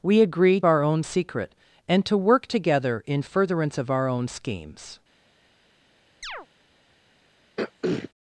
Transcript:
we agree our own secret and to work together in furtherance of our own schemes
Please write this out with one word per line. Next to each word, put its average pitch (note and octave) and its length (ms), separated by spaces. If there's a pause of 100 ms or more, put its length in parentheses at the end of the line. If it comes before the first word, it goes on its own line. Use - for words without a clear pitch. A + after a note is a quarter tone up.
we G#3 180
agree F#3 440
our D#3 180
own D#3 220
secret C3+ 500 (320)
and F#3 200
to G#3 100
work G#3+ 300
together C#3 600
in C#3+ 160
furtherance F3 540
of C3 140
our C3 180
own B2 180
schemes - 720 (3250)